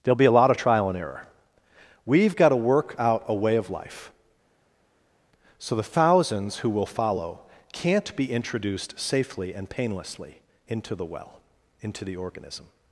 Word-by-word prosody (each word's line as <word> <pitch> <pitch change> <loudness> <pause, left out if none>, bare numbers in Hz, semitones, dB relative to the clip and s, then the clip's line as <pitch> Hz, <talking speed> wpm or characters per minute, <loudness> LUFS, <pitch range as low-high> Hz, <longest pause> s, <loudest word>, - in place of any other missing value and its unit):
There'll 125 - +4
be 135 - +6
a - - +8
lot 120 +3 +8
of 125 - +2
trial 110 -5 +3
and 95 - -4
error. 85 -4 -11 0.8
We've 175 - +4
got 165 -6 +7
to 135 - +3
work 130 +5 +1
out 115 -2 +1
a - - -1
way 110 +2 +1
of 110 -5 -1
life, - - -12 1.5
so - - -5
the 110 - -1
thousands 160 - +2
who 120 - -3
will 105 -2 -1
follow - - -4 0.3
can't 200 +4 -1
be 135 -2 -3
introduced 115 -5 -5
safely 125 -9 -3
and 95 -1 -11
painlessly 105 - -8 0.3
into 110 -1 -6
the - - -8
well, - - -14 0.4
into 105 0 -9
the 95 -2 -9
organism. 90 -1 -12
115 Hz, 165 wpm, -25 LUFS, 100-135 Hz, 1.5 s, a